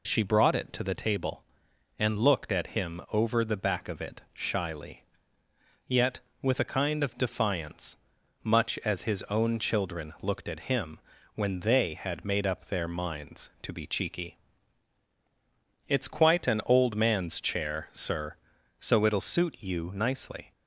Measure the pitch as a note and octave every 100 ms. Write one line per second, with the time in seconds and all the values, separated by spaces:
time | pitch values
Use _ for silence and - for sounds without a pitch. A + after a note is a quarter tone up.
0 | - - G2 G#2+ C3 - - - F#2+ F#2
1 | A2 G2+ D#2+ - _ _ _ _ _ -
2 | G#2+ G#2 B2+ C3+ - F#2 - A2+ F2+ E2+
3 | - G#2+ A2+ A#2 A2 G#2 G2 F#2 - D#2+
4 | D#2+ - - - - G2 E2+ D#2 E2+ -
5 | _ _ _ _ _ _ _ _ _ B2+
6 | B2+ - _ _ C3+ B2+ A#2+ C3+ C#3+ D3+
7 | C#3 - B2+ - G#2+ F#2 D2+ - - -
8 | _ _ _ _ G#2+ A2+ - - A2 G2+
9 | - G2 - G#2+ A#2 A2+ - G#2+ F#2 E2+
10 | D#2 - G2 G2 - E2 - B2+ A#2 -
11 | _ - _ - G2+ F#2 G2 B2+ F2+ D#2
12 | G2 E2+ G2+ G2+ G2 F2+ - F#2 E2+ F2
13 | F2+ D2+ C#2+ - - _ - E2 D2+ -
14 | F2+ - E2+ _ _ _ _ _ _ _
15 | _ _ _ _ _ _ _ _ - C#3
16 | - - D#3+ F3 - G#2+ - B2+ B2+ G#2+
17 | A2+ G#2 F2 - - F2 D2+ D#2 - -
18 | - E2 D2+ - _ _ _ _ - A2+
19 | G#2+ G2+ - - F3 - F#2 F2 E2+ F#2+
20 | A#2 C#3 - - - _